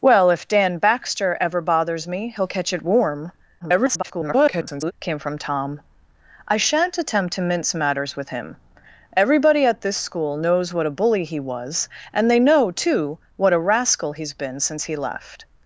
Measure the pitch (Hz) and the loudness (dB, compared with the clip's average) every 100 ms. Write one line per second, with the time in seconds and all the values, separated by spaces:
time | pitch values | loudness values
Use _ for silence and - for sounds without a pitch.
0 | 262 220 180 170 - 208 190 175 208 247 | 8 6 6 2 2 2 2 2 2 2
1 | - - 190 175 175 175 165 165 160 165 | -4 -2 -2 0 -2 -2 0 0 0 -4
2 | 160 180 233 220 185 190 175 175 165 220 | -4 -6 -6 -4 -4 -2 -4 -4 0 2
3 | 175 147 165 _ _ _ 170 180 262 - | 2 -4 -10 _ _ _ 0 2 2 -2
4 | - 175 151 254 294 175 151 143 156 - | -6 -6 -2 2 2 2 -6 -6 -8 -6
5 | - 151 147 147 - 143 139 147 _ _ | -6 -6 -6 -6 -4 -4 -4 -8 _ _
6 | _ _ _ - - 214 - 302 359 359 | _ _ _ -20 -4 -2 0 0 0 -2
7 | 311 208 180 - 175 175 156 165 147 139 | -2 -2 -2 -4 -2 -2 -2 -2 -2 -2
8 | 139 - 139 123 80 - _ _ - - | -4 -8 -8 -8 -10 -16 _ _ -20 -20
9 | _ - 208 302 302 302 254 220 196 202 | _ 2 4 6 6 6 4 2 -4 -6
10 | - 175 151 147 165 180 180 170 156 143 | -6 -4 -4 0 2 2 0 -2 -4 0
11 | 226 214 156 156 135 123 123 165 - - | 0 0 -2 -6 -6 -8 -6 -6 -8 -12
12 | - - 226 240 254 311 214 175 339 247 | -6 0 2 4 6 4 4 0 0 0
13 | 147 156 _ - 190 170 175 226 247 - | -2 -6 _ 0 2 2 2 0 0 -2
14 | 147 147 151 - 135 135 - 151 - 151 | -4 -6 -10 -8 -8 -6 -6 -6 -6 -6
15 | 131 - - - - _ | -6 -8 -12 -20 -20 _